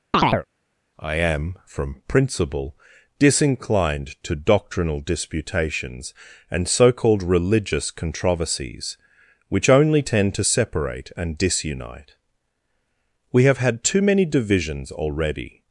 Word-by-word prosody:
I 80 0 -5
am, 85 +1 -1
from 70 0 -9
principle, 90 - -1 0.4
disinclined 105 - +2
to - - -4
doctrinal 85 -2 0
disputations 75 -4 -5 0.4
and 90 +2 -3
so 125 0 +6
called 110 -5 +1
religious 95 +4 0
controversies, 85 0 -4 0.5
which 95 +7 0
only 150 +2 +6
tend 100 -6 0
to - - -2
separate - - -1
and 80 -3 -7
disunite. 70 -8 -3 1.2
We 125 0 +6
have 135 -2 +5
had 120 -2 -1
too 195 0 +3
many 200 -1 +4
divisions 100 - -1
already. 75 0 -5
90 Hz, 105 wpm, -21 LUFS, 75-125 Hz, 1.2 s, so